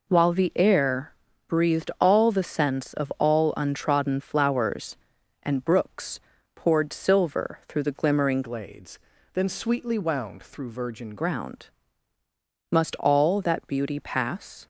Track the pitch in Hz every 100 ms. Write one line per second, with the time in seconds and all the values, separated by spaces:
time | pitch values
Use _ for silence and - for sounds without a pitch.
0 | _ 175 170 175 185 - 202 175 135 131
1 | 143 _ _ _ _ 165 170 160 - -
2 | 180 214 226 196 180 - 147 135 - -
3 | 143 - 151 156 160 - 143 143 - 143
4 | 139 135 - 151 143 135 110 - - -
5 | _ _ _ _ - 139 - 175 - -
6 | - - _ _ _ - 175 156 151 -
7 | - 196 170 - - - - 151 143 139
8 | 151 147 139 131 127 117 98 104 95 -
9 | _ _ _ - 190 - 226 240 240 226
10 | 165 143 107 98 - - 127 113 123 113
11 | 113 104 170 135 65 - - _ _ _
12 | _ _ _ _ _ _ _ 165 160 -
13 | 147 143 151 202 175 165 - 135 139 143
14 | - 131 120 190 - -